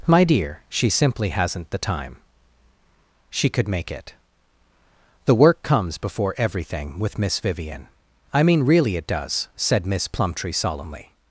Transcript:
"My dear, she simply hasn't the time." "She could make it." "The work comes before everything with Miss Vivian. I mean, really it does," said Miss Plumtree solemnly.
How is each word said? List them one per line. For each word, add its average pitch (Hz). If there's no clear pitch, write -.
"My 170
dear, 98
she -
simply 120
hasn't 90
the -
time." 71
"She -
could 117
make 90
it." -
"The 131
work 151
comes 98
before 98
everything 82
with 104
Miss 101
Vivian. 82
I 143
mean, 165
really 127
it 80
does," 73
said 101
Miss 95
Plumtree 90
solemnly. 76